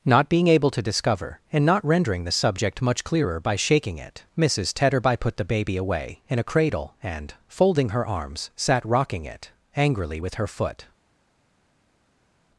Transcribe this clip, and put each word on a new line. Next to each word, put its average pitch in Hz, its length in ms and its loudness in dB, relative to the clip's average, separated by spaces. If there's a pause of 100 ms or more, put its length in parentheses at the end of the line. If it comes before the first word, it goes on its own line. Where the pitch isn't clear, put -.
Not 135 240 6
being 175 180 4
able 147 240 6
to 120 100 -4
discover, 98 600 -2 (120)
and 147 100 2
not 175 220 2
rendering 143 380 2
the 87 80 -6
subject 104 500 0
much 123 220 0
clearer 107 360 -2
by 104 160 -2
shaking 107 440 0
it, - 240 -18 (120)
Missus 143 380 0
Tetterby 131 460 2
put - 180 -2
the 101 80 -4
baby 107 320 -2
away 92 500 -4
in 123 120 0
a 117 40 -2
cradle, 101 600 -2
and, 76 320 -10 (120)
folding 165 420 2
her 117 180 -2
arms, 78 480 -8
sat 127 280 0
rocking 110 420 -2
it - 260 -16 (240)
angrily 104 440 0
with 87 180 -6
her 107 120 -2
foot. - 400 -6 (1700)